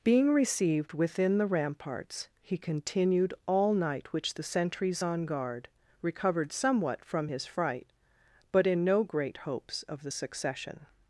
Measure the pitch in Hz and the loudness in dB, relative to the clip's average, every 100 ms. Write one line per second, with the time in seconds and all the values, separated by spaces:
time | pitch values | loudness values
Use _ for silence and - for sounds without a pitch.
0 | 226 247 285 294 254 - 180 151 156 151 | 6 6 6 4 2 2 2 2 0 0
1 | 165 - 190 202 208 175 147 143 151 123 | 0 2 2 2 2 2 0 -4 -8 -8
2 | - - - _ - 185 - 151 - 196 | -8 -12 -12 _ -6 -6 -2 -4 -2 0
3 | 185 180 185 - - 190 208 208 165 139 | 2 4 0 -2 0 2 4 2 0 -4
4 | - 160 - - 156 180 175 - 190 180 | -4 -4 -4 -8 -4 0 0 -2 -4 -2
5 | 175 170 165 147 127 120 - _ _ _ | -2 -2 -2 -4 -4 -8 -14 _ _ _
6 | 170 - 190 170 147 - 262 247 151 117 | -6 0 0 0 -2 0 2 2 0 -4
7 | - 165 151 135 - - 160 123 - _ | -4 -4 -4 -6 -6 -4 -2 -4 -10 _
8 | _ _ _ _ _ 190 185 175 180 202 | _ _ _ _ _ 2 4 2 4 2
9 | 220 151 139 - - 127 - - - 143 | 2 -2 -4 -6 -6 -6 -6 -12 -10 -10
10 | 143 - 139 - 139 131 - - - _ | -8 -8 -8 -4 -6 -6 -12 -14 -18 _